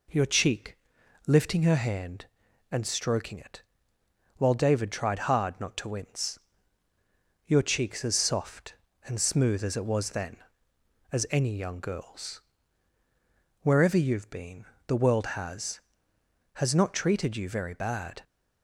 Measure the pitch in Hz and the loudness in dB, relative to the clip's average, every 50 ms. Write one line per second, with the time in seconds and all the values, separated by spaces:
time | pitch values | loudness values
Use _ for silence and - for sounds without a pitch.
0 | _ - - 151 139 135 - - - 156 110 - - - - _ _ _ _ _ | _ -2 0 0 2 4 2 4 4 4 2 2 -4 -20 -20 _ _ _ _ _
1 | _ _ _ _ _ - 139 151 - - - 170 160 165 165 139 117 120 101 95 | _ _ _ _ _ 6 6 6 6 4 0 2 4 4 4 4 2 -2 -4 -4
2 | 90 87 90 98 - _ _ _ _ _ _ _ _ _ - 123 107 - - - | -6 -8 -10 -12 -16 _ _ _ _ _ _ _ _ _ -4 -4 -2 -2 -6 -4
3 | - 123 117 113 - - 110 92 - - - - _ _ _ _ _ _ _ _ | 0 0 0 0 -2 -6 -14 -14 -14 -18 -20 -20 _ _ _ _ _ _ _ _
4 | _ _ _ _ _ _ _ _ 135 127 123 120 143 143 147 120 113 104 - - | _ _ _ _ _ _ _ _ 4 4 4 4 4 4 4 4 2 -4 -4 -4
5 | - 110 101 - - - 135 117 101 92 87 - 101 92 _ - - 107 107 101 | -2 -2 -2 -2 0 0 2 2 0 -2 -6 -8 -12 -10 _ -10 -8 -8 -8 -8
6 | 95 _ _ - - - - - _ _ _ _ _ _ _ _ _ _ _ _ | -10 _ _ -8 -8 -8 -8 -12 _ _ _ _ _ _ _ _ _ _ _ _
7 | _ _ _ _ _ _ _ _ _ - 156 143 135 - - - 123 104 - - | _ _ _ _ _ _ _ _ _ 4 4 4 4 4 0 -2 -2 -4 -6 -6
8 | - 120 107 - - - - 98 - - - - _ - - _ _ _ _ _ | -4 -2 0 0 0 0 -2 -4 -4 -8 -18 -18 _ -20 -20 _ _ _ _ _
9 | _ - 123 110 - - - 143 131 117 104 98 107 98 - 113 95 110 107 107 | _ -8 -4 -2 -2 0 2 2 4 4 2 0 -2 -4 -4 -4 -2 0 0 0
10 | 101 - - 104 95 82 - - - _ _ _ _ _ _ _ _ _ _ _ | -2 -2 -6 -6 -6 -6 -10 -20 -20 _ _ _ _ _ _ _ _ _ _ _
11 | _ _ - 123 113 - - 143 135 120 104 98 95 90 90 92 - 101 92 87 | _ _ -2 -2 -2 0 0 0 0 0 -2 -4 -6 -6 -8 -8 -8 -6 -8 -8
12 | - - - - - - - - _ _ _ _ _ _ _ _ _ _ _ _ | -10 -14 -16 -14 -12 -12 -14 -14 _ _ _ _ _ _ _ _ _ _ _ _
13 | _ _ _ _ _ _ _ _ _ _ _ _ _ 147 139 139 160 180 185 185 | _ _ _ _ _ _ _ _ _ _ _ _ _ 4 6 6 6 6 4 2
14 | 147 131 120 104 - _ - 90 87 87 92 92 - - _ _ _ - 131 117 | 2 2 0 -2 -4 _ -12 -12 -12 -12 -14 -16 -18 -20 _ _ _ -2 0 2
15 | 127 127 117 110 104 - - 107 92 85 87 107 - - - - _ _ _ _ | 4 4 4 2 0 -4 -6 -6 -8 -8 -8 -8 -10 -10 -10 -10 _ _ _ _
16 | _ _ _ _ _ _ _ _ _ _ _ - 143 123 135 165 202 - - - | _ _ _ _ _ _ _ _ _ _ _ -4 -2 2 4 2 2 2 0 -2
17 | - 165 208 - - 123 107 113 95 90 110 107 90 87 87 _ 95 113 120 107 | 0 0 0 2 0 -4 -4 -4 -6 -4 -4 -4 -6 -6 -8 _ -4 -4 -4 -6
18 | 87 87 - - - _ _ _ _ _ _ _ | -8 -10 -14 -16 -20 _ _ _ _ _ _ _